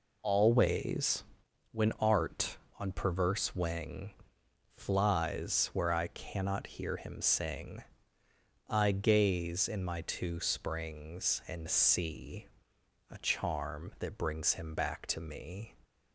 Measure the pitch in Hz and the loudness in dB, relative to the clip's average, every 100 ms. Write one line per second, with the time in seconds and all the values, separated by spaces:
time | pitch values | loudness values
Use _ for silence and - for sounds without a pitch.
0 | _ _ 107 101 110 117 87 87 107 - | _ _ 0 6 6 8 6 4 -2 -2
1 | - - - - _ _ _ 113 110 - | 0 -2 -6 -20 _ _ _ 0 2 4
2 | 110 101 80 - - - - - 101 - | 4 4 2 -2 -6 -6 -20 -6 -4 0
3 | 95 90 90 101 - 92 85 85 76 80 | 0 2 2 2 -2 -2 0 -2 -4 -8
4 | 101 - - _ _ _ _ - - 98 | -10 -12 -20 _ _ _ _ -10 0 2
5 | 104 87 80 - 82 - - 98 85 85 | 4 4 2 -2 -2 0 0 0 2 2
6 | 85 - - 98 95 98 - - 87 87 | -2 -6 -6 -2 0 -2 -4 -6 -4 -4
7 | - 82 - - 80 71 - 98 - _ | -6 -2 0 0 -2 -4 -8 -12 -14 _
8 | _ _ _ _ _ _ - 107 104 98 | _ _ _ _ _ _ -2 2 4 4
9 | 107 107 101 87 85 85 - 107 90 85 | 6 6 6 4 0 -2 -2 -2 -2 -2
10 | 80 - 90 85 - - - 80 80 76 | -6 -4 -2 -2 -2 -2 -2 -4 -4 -8
11 | 76 87 - - - 87 80 - - - | -10 -4 -4 -4 -4 -6 -2 2 2 2
12 | 82 71 67 82 - - _ _ _ _ | 0 -4 -10 -12 -14 -20 _ _ _ _
13 | _ - - - 90 76 73 76 85 - | _ -8 -4 -2 0 -2 -4 -6 -10 -6
14 | 90 - 82 78 78 - 82 78 76 78 | -6 -2 -2 0 -2 -2 -4 -2 -2 -4
15 | - - 78 71 65 92 110 - - _ | -6 -6 -6 -8 -8 -10 -12 -16 -20 _
16 | _ | _